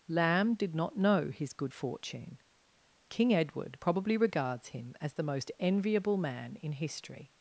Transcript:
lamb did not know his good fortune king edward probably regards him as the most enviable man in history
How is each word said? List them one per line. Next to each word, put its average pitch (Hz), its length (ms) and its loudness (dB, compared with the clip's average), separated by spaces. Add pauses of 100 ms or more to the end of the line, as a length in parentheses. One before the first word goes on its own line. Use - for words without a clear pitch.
lamb 170 480 4
did 190 200 -2
not 170 220 -2
know 190 320 4
his 139 240 -6
good 135 200 -6
fortune - 680 -8 (720)
king 240 240 4
edward 160 480 0
probably 196 360 2
regards 139 520 0
him 123 320 -10
as 151 140 -4
the 160 80 -4
most 139 280 -2 (100)
enviable 202 560 2
man 131 400 -4
in 151 160 -6
history 139 580 -8 (100)